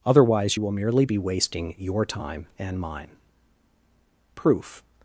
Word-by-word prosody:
Otherwise 115 -7 +6
you 105 - -2
will 100 -1 -2
merely 115 +7 +3
be 110 -6 +1
wasting 90 -3 -1
your 95 +3 -1
time - - -8
and 95 -1 -6
mine." 75 -4 -9 1.2
"Proof!" - - 0
100 Hz, 130 wpm, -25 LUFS, 90-110 Hz, 1.2 s, Otherwise